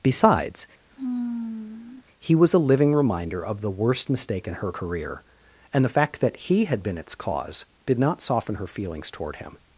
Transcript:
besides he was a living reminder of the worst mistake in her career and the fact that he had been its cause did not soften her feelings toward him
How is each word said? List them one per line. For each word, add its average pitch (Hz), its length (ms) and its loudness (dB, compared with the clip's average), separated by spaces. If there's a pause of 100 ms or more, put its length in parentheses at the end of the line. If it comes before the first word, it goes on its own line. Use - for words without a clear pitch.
besides 135 600 4 (1500)
he - 160 2
was 165 180 6
a 185 60 6
living 143 340 6
reminder 90 520 0
of 104 160 -4
the 104 100 -2
worst 110 380 0
mistake 110 380 -2
in 90 80 -6
her 92 160 -4
career 85 540 -6 (500)
and 135 120 4
the 123 40 0
fact - 320 0
that 123 160 0
he 208 280 0
had 127 180 -2
been 92 140 -4
its - 180 -8
cause 73 520 -4 (180)
did 123 140 0
not 143 240 0
soften 113 320 -2
her 92 120 -8
feelings 85 440 -8
toward 76 260 -8
him - 220 -16 (180)